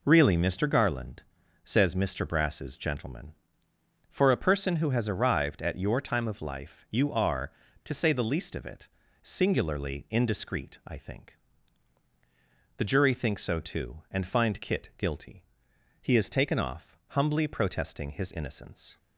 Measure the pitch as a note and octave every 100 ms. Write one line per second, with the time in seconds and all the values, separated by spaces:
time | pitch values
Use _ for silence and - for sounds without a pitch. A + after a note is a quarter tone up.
0 | - E3 B2+ E2+ F2+ - D3 C#3+ G#2 C2+
1 | B1 - _ _ _ _ - A2+ F#2+ F#2
2 | F#2+ - E2+ D#2 D2+ - C#2 C#2 D#2+ C#2+
3 | C#2 A#1+ C#2 - _ _ _ _ _ _
4 | _ - C#3 A#2+ - G3 - E3+ D#3 B2+
5 | G#2+ F#2 B2+ F2+ D2 - E2+ E2+ G2 B2
6 | - A#2+ A#2 G2+ D2+ C2+ C#2 - _ A2
7 | C#3+ A#2 F#2+ C2+ C#2 _ _ _ - D3+
8 | E3 B2+ A2+ D#3 - D2 - - - _
9 | _ _ - - F#3+ D#3 D#2+ D2 C#2+ C#2
10 | - A2+ A#2+ G#2 - E2+ B1+ - - D2
11 | - C2+ - _ _ _ _ _ _ _
12 | _ _ _ _ _ _ _ - G#2 C3+
13 | C#3 A#2+ A#2 G2+ - E2 - D#2+ B1 D#2+
14 | _ F#2+ F2+ B2 A2+ G2 - - - -
15 | F2+ D2+ - - _ _ _ _ _ _
16 | - A#2+ - - C#3+ C#3+ C2+ C2+ - _
17 | _ - D3 D3+ D3+ - G2 - - -
18 | C#2+ C#2+ F2+ E2 C#2 - - - - -
19 | _